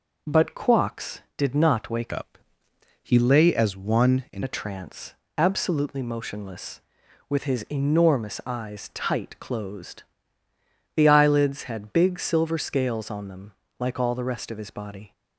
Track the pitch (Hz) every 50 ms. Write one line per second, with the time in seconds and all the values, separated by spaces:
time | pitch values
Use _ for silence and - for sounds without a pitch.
0 | _ _ _ _ _ 151 143 156 151 - _ - - - 240 185 107 - - -
1 | - - - - _ _ _ - 143 127 123 147 160 160 123 110 - - 113 117
2 | 117 _ - - - _ _ - _ _ _ _ _ _ _ _ _ _ _ _
3 | _ - 123 120 120 123 135 147 165 175 - - 113 104 92 98 95 104 110 117
4 | 123 127 131 131 123 _ - 92 101 - - - - 107 98 95 92 - - -
5 | - - _ _ _ _ _ - 160 190 196 - - - 170 143 143 139 - 139
6 | 127 120 117 117 110 - - 107 101 95 92 - - - - - _ _ _ _
7 | _ _ _ _ _ _ 143 139 - 143 131 117 - _ 151 139 139 143 151 165
8 | 170 165 147 123 107 104 - - - 127 123 120 110 104 104 104 - - _ -
9 | - - - 123 101 - - _ - - 127 113 107 92 104 92 90 - - -
10 | - _ _ _ _ _ _ _ _ _ _ _ _ _ _ _ _ _ _ -
11 | 151 151 147 147 147 147 147 147 143 139 139 - - - 117 110 104 107 _ 165
12 | 175 190 180 180 - - - 160 165 156 165 156 - - - 139 131 127 117 110
13 | 107 - 110 104 104 98 92 92 98 104 _ _ _ _ _ _ 123 127 - -
14 | 127 120 123 123 123 127 123 113 - - 113 104 104 - _ 104 104 104 101 98
15 | 104 - _ _ _ _ _